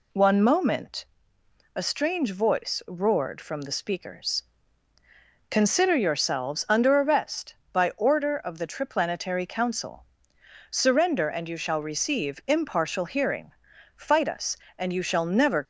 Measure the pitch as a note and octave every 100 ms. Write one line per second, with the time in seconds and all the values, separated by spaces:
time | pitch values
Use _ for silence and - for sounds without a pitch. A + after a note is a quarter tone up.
0 | _ G3 G3 G3+ G#3+ E4 D4+ C3 - -
1 | - _ _ _ _ _ _ - F3+ -
2 | D4+ F4+ B3 F#3 A3 D3+ - - - E3+
3 | G#3 F#3+ C3+ F2 - D3+ C#3+ - - F#3
4 | - F3 - - _ _ _ _ _ _
5 | _ - _ _ _ G#3+ G#3 - F#4+ E4+
6 | F#3 D3 - C3+ B2+ D3+ - G#3+ B3 C#4+
7 | C#4 C#4+ - - - _ _ F#3 F3+ -
8 | A3+ D4+ C#4+ D4 - D#3+ E3+ - C4+ G#3
9 | E3+ E3+ F#3 F3+ F3+ - A#3+ A3 - B1
10 | - _ _ _ - - - - C4 B3+
11 | F4+ B3 D3+ E3 E3 E3 - D#3 D3+ D3+
12 | - G#3 C#3+ C#3 - D#4 D4+ F3 D#3+ -
13 | F3 C#4 B3 A2 D#2+ _ _ - - _
14 | - D#4 A3 - - - - - F#3 F3+
15 | F3 F3 E3+ G3+ C#4+ E3